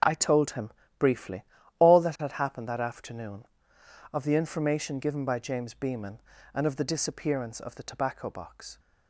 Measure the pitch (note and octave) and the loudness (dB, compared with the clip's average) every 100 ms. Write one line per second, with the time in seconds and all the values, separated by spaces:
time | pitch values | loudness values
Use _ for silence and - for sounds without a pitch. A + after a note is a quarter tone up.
0 | D3+ D#3+ - D3+ D3+ C3 G#2+ - _ _ | 2 2 4 4 4 -4 -10 -14 _ _
1 | C#3 B2 - F#2 - _ _ _ E3+ F3 | 2 2 -4 -12 -12 _ _ _ 10 10
2 | E3+ D3+ C#3+ - C#3 - A2+ A#2 A#2+ - | 6 -4 -8 -2 -4 -4 -6 -4 -4 -6
3 | - A#2 A2 G2+ - _ _ _ - - | -14 -10 -10 -12 -18 _ _ _ -20 -20
4 | - D3 C#3 D3+ D#3+ E3 D3+ D3+ - C3+ | -8 -4 2 2 0 -2 0 0 -2 -4
5 | D3 C#3+ C3 B2 - B2+ A#2+ - C3+ A#2+ | -2 -2 -2 -4 -4 -6 -6 -6 -6 -4
6 | G2+ A2 _ - - C#3+ D3+ C#3 C3+ D#3+ | -8 -12 _ -20 -10 -2 -2 -2 -4 -2
7 | - - D#3 C#3 A#2 A2 - - - - | -4 -4 -2 -2 -4 -8 -12 -12 -14 -4
8 | C3 - A#2+ F#2 E2 - - - _ _ | -4 -2 -10 -10 -14 -16 -20 -20 _ _